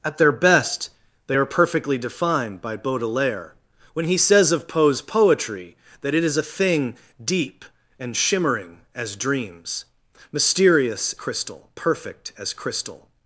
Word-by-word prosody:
At 155 0 -5
their 145 - +7
best 180 +4 +3 0.4
they 135 - +1
are 135 0 +4
perfectly 160 -5 +1
defined 120 - -3
by 110 -2 -7
Baudelaire, 130 +1 -3 0.4
when 165 +1 -3
he 180 +3 +1
says 185 -1 +6
of 160 -6 -2
Poe's 150 -5 +3
poetry 105 - +1 0.2
that 140 +2 -3
it 165 - +3
is 155 -2 0
a 155 - +2
thing 155 - 0 0.3
'deep 165 -1 -3 0.3
and 120 -3 -7
shimmering 120 - 0 0.2
as 115 -5 -7
dreams, 110 -10 -4 0.5
mysterious 150 - +3
crystal - - -7
perfect - - -4
as - - -5
crystal.' - - -7
140 Hz, 135 wpm, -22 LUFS, 120-170 Hz, 0.5 s, their